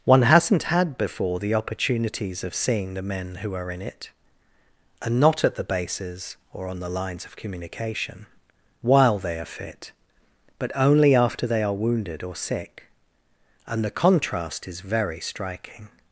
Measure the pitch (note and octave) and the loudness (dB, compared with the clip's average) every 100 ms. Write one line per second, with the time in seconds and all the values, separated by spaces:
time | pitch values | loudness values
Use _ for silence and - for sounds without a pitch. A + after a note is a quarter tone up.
0 | - C3 A#2+ D#3+ - E3+ - F3 F3+ C3 | 6 6 8 6 6 0 2 0 0 -2
1 | G2+ - F#2+ F2+ G#2 A2 - A2 - A#2 | -4 -2 -2 -2 0 -2 -2 -6 -2 0
2 | A2 - G2 F2+ F#2 - - A2 F#2+ F#2+ | -2 -4 -6 -6 -6 -4 0 0 -2 -6
3 | G2 F#2+ F#2 F2+ G#2 F#2 F2+ F2+ G#2 - | -4 -4 -6 -8 -6 -6 -6 -8 -10 -12
4 | - _ _ _ _ _ _ _ _ _ | -20 _ _ _ _ _ _ _ _ _
5 | A#2 A#2+ D3+ D3+ C#3 - - F#2 F2+ - | -2 4 4 4 0 0 -2 -2 -2 -6
6 | F#2 F2+ - - _ G2 F#2 F#2 F2+ F#2 | -8 -10 -12 -14 _ -10 -8 -6 -4 -4
7 | F#2+ F2+ - - G#2 F#2 E2+ - A2+ A2 | -4 -6 -12 -10 -10 -8 -10 -6 -6 -6
8 | - - G#2+ _ _ _ _ _ A#2 C3+ | -8 -10 -20 _ _ _ _ _ 4 8
9 | B2+ G#2 F2+ E2 E2 - F#2+ - - _ | 8 4 -2 -4 -6 -10 -12 -12 -18 _
10 | _ _ _ _ _ _ B2+ C#3 C3+ D3+ | _ _ _ _ _ _ -6 2 4 8
11 | D3 C3 A#2+ - A#2 A2+ G#2+ G2+ A2+ A#2 | 8 6 4 0 -2 0 0 0 0 0
12 | F#2 D#2+ F2+ F2 - G#2 F2 - - _ | -2 -6 -8 -8 -4 -4 -6 -18 -20 _
13 | _ _ _ _ _ _ - A2+ G#2+ - | _ _ _ _ _ _ -6 -4 -2 2
14 | F3 F#3 - F#2 E2 - - F2 F#2+ A2+ | 4 4 2 -4 -6 -8 -10 -12 -4 -2
15 | G2 D#2+ - - F#2+ F2+ - - G#2+ _ | -2 -4 -10 -6 -8 -8 -14 -18 -20 _
16 | _ | _